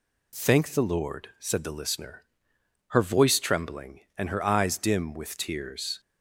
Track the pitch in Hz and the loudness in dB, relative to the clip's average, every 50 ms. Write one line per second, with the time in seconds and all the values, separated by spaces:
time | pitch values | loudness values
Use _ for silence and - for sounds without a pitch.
0 | _ _ _ _ _ _ - - - - 123 147 156 - - 147 127 90 85 85 | _ _ _ _ _ _ -14 -2 4 6 6 6 4 2 0 0 0 2 0 -2
1 | 78 73 69 67 - - - _ - - - 90 78 80 76 73 71 - - - | -2 -4 -6 -10 -12 -18 -20 _ -6 -4 -4 -2 -4 -6 -8 -6 -6 -6 -6 -6
2 | 76 67 - - _ _ _ _ _ _ _ _ _ _ _ _ _ _ - 127 | -8 -16 -16 -20 _ _ _ _ _ _ _ _ _ _ _ _ _ _ 2 4
3 | 104 90 107 - 139 131 - - - - 101 82 82 76 73 71 69 65 67 - | 4 4 4 4 6 6 4 0 2 0 0 0 0 -6 -10 -12 -12 -14 -18 -20
4 | _ _ _ - 98 82 90 101 85 101 104 104 98 92 87 - - 107 104 95 | _ _ _ -6 -6 -4 -4 -2 2 2 4 4 4 2 0 -2 0 0 0 0
5 | 85 78 73 80 76 - - - - - 82 73 67 65 65 - - - - - | -2 -4 -8 -10 -10 -10 -10 -10 -6 -6 -6 -6 -8 -10 -10 -10 -8 -8 -10 -10
6 | _ _ _ _ | _ _ _ _